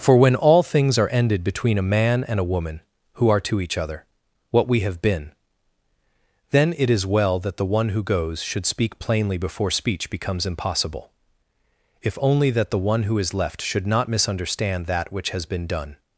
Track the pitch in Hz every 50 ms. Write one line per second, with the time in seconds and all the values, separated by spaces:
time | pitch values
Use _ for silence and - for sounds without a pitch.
0 | - - 131 123 131 131 123 - - 151 160 180 170 - - 151 139 139 123 120
1 | 104 - 127 123 120 113 107 92 87 98 95 - - 120 107 98 92 95 101 107
2 | 110 117 120 123 127 - 113 101 92 87 92 90 82 80 78 80 _ _ _ _
3 | _ _ _ - 120 110 104 101 - - 110 101 90 85 - 92 80 76 78 -
4 | _ _ _ _ _ _ _ _ _ _ - 117 110 120 123 117 92 101 90 85
5 | - 107 98 80 73 76 _ _ _ _ _ _ _ _ _ _ _ _ _ _
6 | _ _ _ _ _ _ _ _ _ _ - 143 151 170 170 156 135 120 120 101
7 | 90 95 101 107 104 95 92 92 90 101 - - 101 92 104 110 113 110 95 110
8 | 101 - 104 90 82 82 82 - - - - 104 90 - - - 117 107 - _
9 | - - 113 110 107 101 95 87 90 87 - - 107 95 - - - 123 98 82
10 | - - - 90 - - 95 90 - 95 87 - - 98 85 - - 82 76 65
11 | - _ _ _ _ _ _ _ _ _ _ _ _ _ _ _ _ _ _ _
12 | - 113 - - 135 135 143 143 143 135 117 117 107 - 113 98 92 104 110 113
13 | 110 101 113 104 95 - - 95 87 78 - - - - - 104 92 101 107 117
14 | 123 113 117 107 - - 98 90 90 - - - 110 101 95 90 85 87 90 85
15 | 85 - 98 95 90 - - 92 85 _ 98 87 87 82 90 80 71 73 73 _
16 | _ _ _